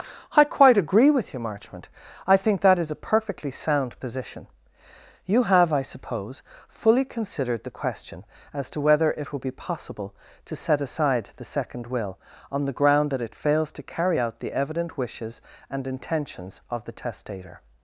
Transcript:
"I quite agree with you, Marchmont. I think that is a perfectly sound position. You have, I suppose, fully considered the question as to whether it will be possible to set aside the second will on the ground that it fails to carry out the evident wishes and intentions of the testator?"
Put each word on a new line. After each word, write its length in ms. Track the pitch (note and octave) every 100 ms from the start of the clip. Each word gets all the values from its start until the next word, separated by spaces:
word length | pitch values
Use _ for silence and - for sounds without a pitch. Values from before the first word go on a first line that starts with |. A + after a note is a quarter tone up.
| - - -
"I 100 | -
quite 340 | D4 - C4+ G#3+
agree 340 | D3+ G3+ C#4
with 220 | C#4+ -
you, 60 | C3
Marchmont. 500 | A2+ G2+ - F2+ - - - -
I 120 | - F#3+
think 240 | A3 G3+
that 180 | G3 F3+
is 120 | D#3
a 40 |
perfectly 560 | D3 - A3 - F3 D3
sound 480 | - - D3 B2+ -
position. 480 | B2+ B2+ - - - _ _ _ - - - _
You 180 | - A3
have, 280 | G3 F#3 E3+
I 100 | D3
suppose, 600 | C3+ C#3 - A#2 G2+ C3+ _ - -
fully 380 | - A3 A#3+
considered 580 | C4 A#3 G#3+ - B2 A#2
the 80 | B2
question 540 | - C3 A2+ - F2+ - - -
as 160 | C#3+ C3
to 100 | D#3
whether 300 | D3 D3+ D#3+
it 200 | - C#3+
will 80 | C#3
be 120 | C3
possible 640 | - - E3 - A#2 G2+ _ - -
to 100 | -
set 260 | D3 - D3
aside 480 | C#3+ - D3 B2+ G#2+ -
the 80 |
second 420 | C3 D3 B2 B2+ A#2
will 320 | B2 G2+ - - - -
on 140 | C#3+
the 80 | C#3
ground 380 | C#3 C#3+ D3 D3+
that 100 | C3+
it 140 | A#2
fails 360 | - D3+ D3+ D#3
to 100 | -
carry 360 | - - F3+ D#3
out 220 | A#2 -
the 120 | B2+
evident 440 | B2 C#3 D#3 E3+ -
wishes 460 | B2 - A2+ A#2 - - -
and 160 | C3+ C3
intentions 720 | C3 - D#3+ C#3+ - F#2 - _
of 140 | A#2+ -
the 60 |
testator?" 680 | - B2 G#2+ - G2 F2+ F#2 _ _